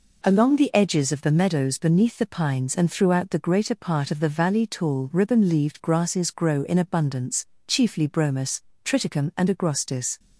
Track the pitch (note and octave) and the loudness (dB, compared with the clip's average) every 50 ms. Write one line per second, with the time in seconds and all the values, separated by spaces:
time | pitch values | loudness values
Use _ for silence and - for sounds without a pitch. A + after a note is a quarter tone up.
0 | _ _ _ _ - G3 F#3+ G3+ A#3 C4 D4 C#4 D4 - - G#3 G3+ F3+ - D#3 | _ _ _ _ 0 2 4 4 4 4 4 2 2 2 4 2 2 2 2 0
1 | C#3 C3+ D3+ C#3 - D3+ D3+ E3+ F#3 G3 D#3+ C#3+ C3 C3+ C3 - - E3 E3 F3+ | 0 0 -2 0 2 2 2 4 2 2 0 0 0 -2 -2 0 2 2 4 4
2 | A3+ A#3+ - - A#3 - - - E3 C#3+ C3+ C3 C3 C3 - - F3 D#3+ - - | 4 2 0 -4 -6 -6 -2 -4 -2 -2 -2 -2 -4 -4 0 0 0 0 2 0
3 | G#3 F3+ F3+ F3+ F3+ - - D#3+ - E3+ F3 G3+ G#3+ - A#3+ _ - - E3 D3 | 2 2 2 2 0 -2 -4 -4 0 0 0 0 0 -2 -6 _ -4 -2 -2 -2
4 | C#3+ - D#3+ D3 E3 D#3 D3 D#3+ E3 F#3 G3+ A3+ A3+ - - - F3+ D3+ C#3 C3 | -2 -2 -2 -2 -2 -2 0 0 0 2 2 0 -2 -2 -4 -4 -2 -2 -2 -2
5 | C3 C3+ E3 F3 G#3 G#3 B3 A3+ G#3 F3+ E3 D3+ C#3+ D3+ - - - - E3 E3 | -4 -2 0 -2 0 2 2 2 4 4 2 2 0 -2 -4 -6 -2 -2 0 0
6 | E3+ E3+ - F#3+ F3 - - - E3+ D#3+ D3+ C#3+ C#3 - F3+ F3+ F3+ - - E3+ | 0 -2 -2 -4 -4 -4 -4 -2 -2 0 0 0 -2 0 0 0 0 0 0 -2
7 | D#3 C#3 C3+ B2+ B2 - - - - _ - _ _ - - - B3+ G3 - - | 0 -2 -2 -4 -6 -6 -6 -8 -8 _ -20 _ _ -6 0 0 0 0 0 -2
8 | D#3 C#3+ - - D#3 D3 C3+ C3 C3 - - - _ - _ _ _ - - C4 | -4 -2 0 0 0 0 -2 -4 -4 -6 -8 -10 _ -18 _ _ _ -4 -2 -2
9 | - F#3 - D3+ C#3+ E3 _ - F3+ F#3+ F#3+ - F#3 E3 C#3+ - - - C3+ B2+ | -2 -2 -2 -2 -4 -2 _ -2 0 0 0 -2 -2 -2 -2 -4 -6 -6 -6 -6
10 | B2 - - _ _ _ _ | -6 -8 -8 _ _ _ _